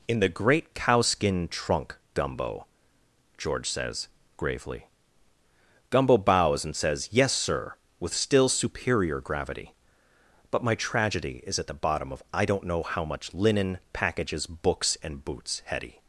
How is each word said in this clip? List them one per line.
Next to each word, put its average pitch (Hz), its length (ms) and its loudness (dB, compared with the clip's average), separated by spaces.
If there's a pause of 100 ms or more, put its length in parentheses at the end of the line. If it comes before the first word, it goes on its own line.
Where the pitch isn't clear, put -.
"In 117 120 2
the 95 100 4
great 120 440 2
cowskin 104 760 2
trunk, - 480 -2 (160)
Gumbo," 62 540 -4 (720)
George 67 320 -4
says, 60 380 -6 (300)
gravely. 64 500 -6 (1000)
Gumbo 131 280 6
bows 90 460 4
and 78 120 -6
says, 73 360 -2
"Yes, 127 220 4
sir," 65 420 -2 (240)
with - 160 -6
still 131 340 4
superior 98 720 0
gravity. 69 540 -8 (760)
"But 120 120 0
my 113 120 2
tragedy 80 680 -2
is 95 120 -4
at 85 80 -4
the 76 80 -10
bottom 73 380 -2
of - 100 -12 (100)
I 98 140 2
don't 98 180 0
know 85 200 -2
how - 200 -4
much 73 300 -8
linen, 95 460 2 (120)
packages, 82 540 -4
books, - 560 -2
and 73 220 -10
boots, - 420 -8
Hetty." - 320 -8 (100)